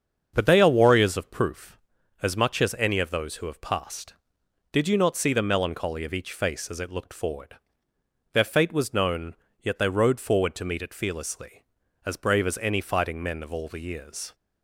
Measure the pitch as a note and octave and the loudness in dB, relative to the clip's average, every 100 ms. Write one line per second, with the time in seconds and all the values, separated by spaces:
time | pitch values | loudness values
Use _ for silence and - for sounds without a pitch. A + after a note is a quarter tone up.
0 | _ _ _ - A2+ F#3 F#3 A#2+ A#2 A#2+ | _ _ _ -2 4 6 6 8 8 8
1 | G#2 F2+ - - F#2+ C2+ - - _ _ | 4 0 -8 -2 -2 -2 -20 -20 _ _
2 | _ _ G2 F#2+ A#2+ - A#2+ A#2+ A2 G2 | _ _ -4 0 -2 0 -2 0 0 0
3 | E2+ E2+ D2+ - E2 D2 - E2 - - | -2 -4 -6 -8 -10 -10 -6 -6 -6 -14
4 | - _ _ _ _ _ _ C#3+ D3+ G3+ | -16 _ _ _ _ _ _ -2 0 2
5 | F3+ - D3 B2 G2+ G2 F2+ E2 F2 D#2+ | 2 2 0 0 2 2 0 -2 -6 -6
6 | D#2+ F#2 - - F#2+ D2 - F2 F2+ F2+ | -6 -6 -8 -4 -4 -4 -10 -8 -6 -8
7 | - - F2 C#2+ C2 - _ _ _ _ | -10 -8 -6 -6 -14 -20 _ _ _ _
8 | _ _ _ A2+ A2 D3+ E3 D#3 B2 G#2 | _ _ _ 0 2 2 2 0 0 0
9 | F#2+ E2+ E2 - _ _ - - G2 F#2+ | 0 0 -8 -14 _ _ -6 0 0 2
10 | A#2 C3 - G2+ F2+ - F2+ E2+ F2 - | 2 2 0 2 2 -2 -6 -6 -8 -6
11 | G2+ D#2+ D2 - - _ _ _ _ _ | -6 -4 -8 -10 -14 _ _ _ _ _
12 | - F2 G#2 G2+ F#2 - A2 G2+ - F#2+ | -8 -4 2 2 2 -2 -2 -2 -2 -2
13 | F2 E2 F2 D#2+ D2+ E2 D#2+ E2 F2 D#2+ | -2 -4 -6 -6 -8 -8 -8 -10 -10 -10
14 | C#2+ - - _ _ _ | -12 -14 -14 _ _ _